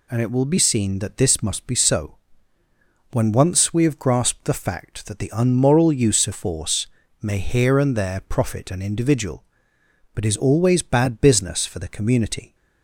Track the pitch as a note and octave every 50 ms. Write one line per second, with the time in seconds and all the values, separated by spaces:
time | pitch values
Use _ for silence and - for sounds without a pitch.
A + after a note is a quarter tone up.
0 | _ _ A#2+ A#2 A#2 G#2 A#2+ B2+ C3 C#3 F3 F3+ - - - A2 G2+ G2 F#2+ F#2+
1 | G#2 G2 - - C3 C3 - - - G2+ - - _ - B2+ - - - C3 F#2
2 | D2 - - _ _ _ - _ _ _ _ _ _ _ _ _ _ _ _ _
3 | _ _ - A#2+ A2+ A2 G#2 B2 C#3+ F3 - - - - - E3 E3 D#3+ C#3+ _
4 | - C3 B2 B2 A#2 - - _ _ D3+ C#3 - - - F2+ - - _ _ -
5 | - - G#2 _ G#2 - - A2 A#2+ B2+ B2 B2 C3+ C#3 D3+ D#3+ E3 E3 D3+ B2+
6 | A#2+ G#2+ G#2 - - A2 G2+ - - G#2 E2 D#2+ D#2 - - - - - _ _
7 | _ _ _ _ - G#2 G2+ G2 F2 - - B2 B2 B2+ C3+ C#3 C#3+ C#3+ B2 A2
8 | F#2+ F#2 F#2 G2 - _ - - A#2+ - - F2+ - - F#2+ F#2 G2 G2+ G#2 A2
9 | A#2+ C3+ D3 A#2 G#2+ F2 C2+ - _ _ _ _ _ _ _ _ _ _ _ _
10 | _ _ _ - G#2 A2 G2 - - C3 C#3 E3 F3+ F#3 F3+ E3+ - _ - A#2+
11 | B2 C3 A2+ - - C#3+ B2+ - F#2 E2+ D#2+ - - - - E2+ F2 - - -
12 | G#2 A2 B2+ A#2+ A2 - - - - _ _ _ _ _ _ _